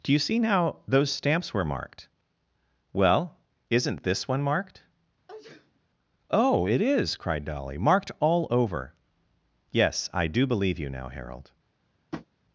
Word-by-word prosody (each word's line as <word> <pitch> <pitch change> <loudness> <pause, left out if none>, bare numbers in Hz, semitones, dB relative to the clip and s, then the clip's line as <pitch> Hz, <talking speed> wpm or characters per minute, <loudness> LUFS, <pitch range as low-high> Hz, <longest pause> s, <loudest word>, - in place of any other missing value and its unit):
Do - - -1
you 145 - +5
see 220 +11 +1
now 195 -8 +2
those 135 +1 +3
stamps 150 +4 0
were 100 -4 0
marked. 70 -3 -8 0.9
Well, - - +2 0.3
isn't 120 +1 0
this 95 0 -2
one 135 +1 -1
marked?' 150 +7 -2 1.5
'Oh, 265 -1 +3
it - - +2
is!' 265 +1 +2
cried 75 -4 -4
Dolly, 70 -2 -8
'marked 185 - +3
all 165 +2 +3
over! 100 - -1 0.8
Yes, - - +2
I 85 -2 0
do 120 +12 +2
believe 100 -8 0
you 75 -5 -6
now, 65 -1 -9
Harold. 65 0 -14
125 Hz, 135 wpm, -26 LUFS, -, 1.5 s, you